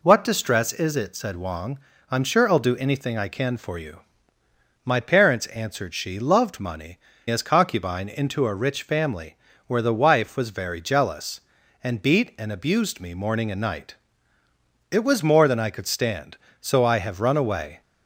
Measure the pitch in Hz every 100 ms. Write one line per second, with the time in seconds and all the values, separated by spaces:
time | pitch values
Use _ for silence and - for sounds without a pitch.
0 | 170 214 190 196 - 117 117 - 160 147
1 | 95 - 107 90 92 87 107 139 _ _
2 | _ 131 131 226 240 165 123 123 131 135
3 | 123 113 101 - 127 120 - 87 78 80
4 | _ _ _ _ _ _ _ _ - 123
5 | - 180 196 120 - 117 110 - 92 -
6 | - 95 127 202 233 - 95 78 80 90
7 | _ _ - 117 - 160 180 107 92 90
8 | 101 - 143 - 123 98 131 139 - 151
9 | 156 95 78 _ _ _ _ 123 117 113
10 | 151 139 104 - 117 98 90 85 85 139
11 | 113 78 - - _ _ _ _ 127 117
12 | 135 185 247 - 107 98 139 214 208 -
13 | 90 87 104 110 110 98 110 76 - -
14 | _ _ _ _ _ _ _ _ _ 208
15 | 240 254 156 156 151 117 110 - 98 -
16 | 120 90 69 - _ _ - 135 120 113
17 | 95 90 120 147 120 92 73 - _ _